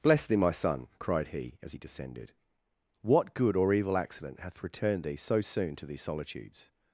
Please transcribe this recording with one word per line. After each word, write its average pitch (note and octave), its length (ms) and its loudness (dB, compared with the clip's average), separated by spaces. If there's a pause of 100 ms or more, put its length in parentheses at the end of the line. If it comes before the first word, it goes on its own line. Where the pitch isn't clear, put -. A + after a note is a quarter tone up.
"Bless D3+ 240 6
thee, A2 100 2
my F2+ 160 6
son," C#2+ 360 -2 (100)
cried D#2 300 0
he, B1+ 340 -8
as C#2 120 -12
he - 60 -10
descended; B1+ 540 -12 (720)
"what C3 320 2
good A2 220 4
or F#2+ 180 6
evil G2 240 2
accident D2 420 -6
hath F2+ 240 -12
returned G2 400 -2
thee D2 120 -4
so A2 260 0
soon F2 340 -4
to - 100 -12
these C#2+ 160 -10
solitudes?" D2 720 -10 (220)